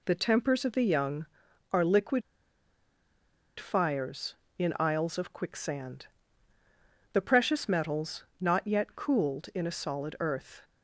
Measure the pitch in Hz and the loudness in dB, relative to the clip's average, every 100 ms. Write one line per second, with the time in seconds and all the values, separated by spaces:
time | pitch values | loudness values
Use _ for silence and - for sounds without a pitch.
0 | - 175 - 226 269 262 262 254 233 151 | 0 0 2 2 4 0 0 0 2 2
1 | 139 147 165 _ _ _ _ 185 170 202 | 0 -4 -8 _ _ _ _ 2 4 4
2 | 202 262 - _ _ _ _ _ _ _ | 4 -2 -2 _ _ _ _ _ _ _
3 | _ _ _ _ _ - - 196 165 139 | _ _ _ _ _ -18 -2 0 2 0
4 | 131 139 - - _ - 175 - 160 156 | -4 -8 -12 -12 _ -2 -2 0 0 2
5 | 165 - 180 - 180 - - 143 131 131 | -2 -4 -8 -6 -8 -6 -6 -6 -8 -12
6 | - _ _ _ _ _ _ _ _ _ | -18 _ _ _ _ _ _ _ _ _
7 | _ 196 - 247 240 302 - 175 156 151 | _ -4 4 4 4 -2 0 -2 0 -4
8 | 160 - - _ 185 180 208 208 214 - | -4 -10 -16 _ 2 2 2 -2 -2 -6
9 | - 262 147 139 - 180 170 - 165 143 | 0 2 2 -2 -6 -4 -4 -4 -6 -4
10 | 147 - 160 170 - - - _ | -6 -4 -2 -2 -6 -20 -20 _